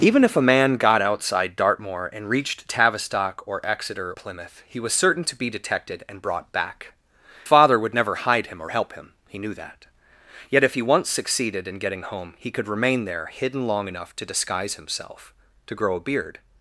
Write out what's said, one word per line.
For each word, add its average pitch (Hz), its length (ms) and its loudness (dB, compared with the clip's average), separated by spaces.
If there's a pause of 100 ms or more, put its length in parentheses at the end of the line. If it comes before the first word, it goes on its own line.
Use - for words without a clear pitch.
Even 226 200 8
if 233 120 4
a 156 60 6
man 131 360 6
got 110 220 6
outside 98 560 0
Dartmoor 95 520 0
and 104 200 -10
reached 131 400 -4
Tavistock 107 800 0
or 98 160 -6
Exeter 98 480 -6
Plymouth 87 560 -14
he 123 120 -10
was 113 140 -4
certain 175 300 2
to - 120 -6
be 123 140 -4
detected 98 580 -6
and 98 140 -16
brought 85 300 -6
back. - 420 -6 (500)
Father 147 340 8
would 110 160 -2
never 107 220 2
hide 117 320 0
him 90 140 -14
or 80 100 -10
help 113 240 -2
him, 76 200 -18 (140)
he 101 120 -14
knew 101 160 -6
that. - 320 -16 (640)
Yet 135 120 6
if 131 120 2
he 123 80 -2
once 143 260 2
succeeded 101 580 -2
in 95 120 -10
getting 95 240 -4
home 87 340 -10
he - 140 -10
could 107 160 -4
remain 117 380 0
there 85 280 -8
hidden 131 340 -4
long 104 220 -2
enough 87 280 -10
to 110 100 -10
disguise 95 480 -4
himself, - 580 -14 (320)
to 113 100 -8
grow 101 200 0
a 87 60 -4
beard. 98 360 -4 (240)